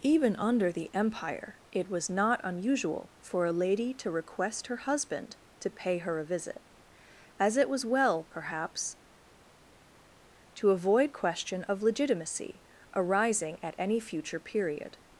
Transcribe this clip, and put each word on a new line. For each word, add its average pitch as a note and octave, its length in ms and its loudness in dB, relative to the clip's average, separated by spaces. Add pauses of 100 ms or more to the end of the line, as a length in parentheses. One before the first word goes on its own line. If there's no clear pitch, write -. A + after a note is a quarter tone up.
Even C#4 340 6
under G#3+ 340 4
the E3 240 -6
Empire G3+ 680 -2 (100)
it - 160 -2
was F3+ 220 -4
not G3+ 340 2
unusual F#3 760 -2
for F3+ 240 0
a E3+ 80 2
lady G3+ 400 0
to B3 160 -6
request F3+ 580 -4
her B3 120 -6
husband - 580 -4 (240)
to F#3 100 -4
pay F3+ 300 -2
her E3+ 200 -4
a D3+ 60 -4
visit, E3+ 380 -6 (760)
as G#3+ 180 4
it C4+ 100 6
was C4+ 160 -2
well, A3+ 400 4
perhaps, D#3+ 760 -8 (1600)
to G3+ 160 6
avoid G3 400 4
question F3+ 540 -4
of G3+ 180 -2
legitimacy A3 800 0 (320)
arising F#3+ 680 2
at D#3+ 160 -8
any G#3 220 0
future E3 400 -6
period. E3+ 600 -4 (200)